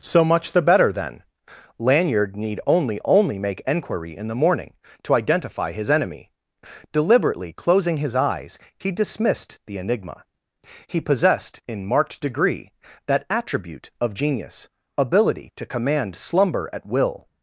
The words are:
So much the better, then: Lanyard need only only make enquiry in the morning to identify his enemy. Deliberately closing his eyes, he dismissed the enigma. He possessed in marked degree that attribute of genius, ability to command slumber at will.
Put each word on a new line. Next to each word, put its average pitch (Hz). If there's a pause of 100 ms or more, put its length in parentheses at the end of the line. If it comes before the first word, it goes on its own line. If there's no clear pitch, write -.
So 165
much 165
the 175
better, 160
then: 82 (560)
Lanyard 117
need 107
only 139
only 151
make 101
enquiry 87
in 110
the 117
morning 143 (300)
to 147
identify 117
his 107
enemy. 107 (600)
Deliberately 151
closing 170
his 139
eyes, 104 (200)
he 190
dismissed 208
the 98
enigma. 95 (640)
He 170
possessed 139
in 104
marked 127
degree 131 (360)
that 139
attribute 98
of 117
genius, 113 (280)
ability 139
to 120
command 120
slumber 156
at 98
will. 117 (160)